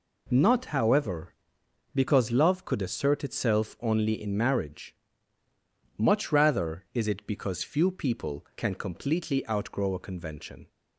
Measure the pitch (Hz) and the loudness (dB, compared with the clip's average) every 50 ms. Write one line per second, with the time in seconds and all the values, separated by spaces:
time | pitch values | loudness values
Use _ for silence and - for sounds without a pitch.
0 | _ _ _ _ _ - 123 127 156 208 254 240 - - 151 139 117 110 127 151 | _ _ _ _ _ 0 2 4 4 4 4 2 0 -4 -2 0 2 4 2 2
1 | 139 110 90 80 78 - _ _ _ _ _ _ _ _ _ _ _ _ _ 131 | 2 0 -6 -6 -8 -12 _ _ _ _ _ _ _ _ _ _ _ _ _ -2
2 | 127 - 147 135 117 110 117 127 147 175 185 180 _ - 135 104 98 90 - - | 2 4 4 4 4 4 2 4 4 4 2 0 _ -4 -2 -2 -2 -4 -4 -2
3 | - 143 147 - - 131 - - - 120 107 107 110 - - _ - 113 110 110 | 0 0 0 0 -2 -8 -6 -2 0 2 2 2 0 -2 -6 _ -2 0 2 2
4 | 107 110 110 - - 101 98 104 113 127 139 117 80 73 76 - - - _ _ | 2 0 0 -2 -2 -4 -2 0 0 2 0 0 -2 -4 -10 -16 -18 -20 _ _
5 | _ _ _ _ _ _ _ _ _ _ _ _ _ _ _ _ _ _ _ - | _ _ _ _ _ _ _ _ _ _ _ _ _ _ _ _ _ _ _ 0
6 | 107 143 208 202 - - 151 147 151 151 135 107 85 82 80 90 _ _ _ 120 | 2 2 2 2 0 0 2 4 4 4 4 2 -2 -2 -4 -8 _ _ _ -2
7 | 107 107 101 - _ - 104 - - 101 90 - - - - 147 170 190 185 - | 0 0 -2 -2 _ -6 -6 -4 -2 -4 -4 -4 -8 -6 0 0 0 0 0 -2
8 | - 135 113 - - 76 71 73 - _ _ - - 107 98 - - 98 85 - | -2 -2 -2 -2 -4 -4 -4 -6 -10 _ _ -6 -4 -4 -4 -4 -6 -8 -8 -4
9 | - 139 156 175 - - 139 135 - - 110 104 101 - - 101 101 98 95 87 | -2 -2 -2 -2 -2 -2 -2 -2 -2 -2 -2 -2 -2 -4 -4 -2 -2 -2 -2 -4
10 | - - 92 87 85 80 78 78 - - 71 76 82 _ _ _ _ _ _ | -6 -8 -8 -6 -6 -8 -10 -10 -12 -14 -16 -16 -18 _ _ _ _ _ _